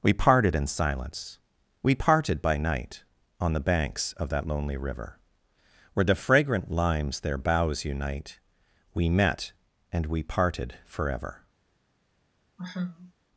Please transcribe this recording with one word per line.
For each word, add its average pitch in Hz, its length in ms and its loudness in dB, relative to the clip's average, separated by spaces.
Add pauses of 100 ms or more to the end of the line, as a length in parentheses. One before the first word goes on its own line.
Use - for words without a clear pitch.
We 101 100 6
parted 107 420 4
in 73 100 0
silence, 71 720 -6 (460)
we 135 100 2
parted 143 480 2
by 78 160 0
night, 73 460 -4 (360)
On 85 140 0
the 76 140 -2
banks 82 460 -2
of 76 160 -6
that 71 180 -4
lonely 73 320 -4
river; 65 420 -8 (720)
Where 98 120 2
the 92 100 4
fragrant 131 560 2
limes 80 480 0
their 73 180 -2
boughs 82 460 0
unite, 69 560 -6 (540)
We 85 160 2
met 90 420 2 (400)
and 82 140 0
we 80 180 -2
parted 85 520 -2 (100)
forever! 67 580 -6 (1900)